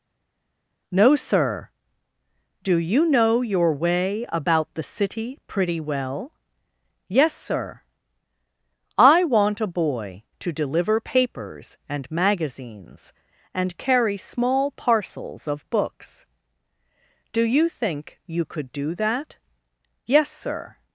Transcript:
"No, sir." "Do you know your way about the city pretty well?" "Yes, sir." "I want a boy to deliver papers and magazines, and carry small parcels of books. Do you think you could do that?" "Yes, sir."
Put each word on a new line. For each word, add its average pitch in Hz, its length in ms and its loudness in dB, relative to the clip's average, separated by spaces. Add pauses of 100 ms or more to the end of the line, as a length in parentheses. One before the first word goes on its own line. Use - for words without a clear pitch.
(920)
"No, 220 240 6
sir." 131 540 0 (920)
"Do 180 160 2
you 196 280 2
know 240 360 4
your 175 320 2
way 180 560 -2
about 160 460 0
the 160 80 -6
city 226 640 -6
pretty 175 320 -2
well?" 147 520 -4 (760)
"Yes, 269 260 2
sir." 120 480 -6 (1120)
"I 302 280 8
want 208 360 2
a 196 140 -2
boy 120 500 -2 (160)
to 175 120 -4
deliver 165 480 0
papers 107 760 -4 (120)
and 143 220 -6
magazines, 147 1000 -4 (380)
and 185 260 -4
carry 233 400 0
small 262 540 -2
parcels 139 760 -2
of 147 240 -6
books. - 560 -4 (1040)
Do 226 100 0
you 269 260 2
think 208 600 -6
you 165 180 -2
could 139 260 -8
do 147 240 -4
that?" 226 420 -4 (680)
"Yes, 277 240 2
sir." 92 480 -8 (180)